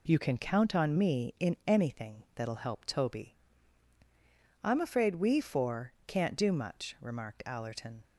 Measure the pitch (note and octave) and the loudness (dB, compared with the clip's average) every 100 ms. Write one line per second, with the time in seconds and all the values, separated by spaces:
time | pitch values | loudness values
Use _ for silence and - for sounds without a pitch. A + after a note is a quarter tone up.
0 | - D#3+ - B2 - G3+ A3 F3+ D3+ D3+ | 4 2 4 -2 0 2 4 2 2 4
1 | G3 B2+ A#2 - F3 - - G#3 E3 - | 2 2 -2 -2 -2 0 2 4 4 -2
2 | A2 G#2+ - - A#2 A2+ B2 G#2+ - - | -12 -12 -16 -6 -4 -2 -4 -4 -4 0
3 | B2+ A2+ - _ _ _ _ _ _ _ | 0 -2 -12 _ _ _ _ _ _ _
4 | - _ _ _ _ _ G3+ C4+ E4+ B3 | -20 _ _ _ _ _ 0 0 2 2
5 | A3 E3+ G#3 D4 - C#3+ B2 A#2 B2 _ | 2 2 2 2 0 -2 0 -2 -8 _
6 | - F#3+ E3 - G#3 E3+ G#2+ - - - | -4 0 0 2 2 2 -2 -8 -14 -10
7 | A#2+ A#2+ A2 - - B2 A2+ A2 A2+ A2+ | -8 -8 -8 -10 -8 -8 -8 -10 -12 -14
8 | - | -18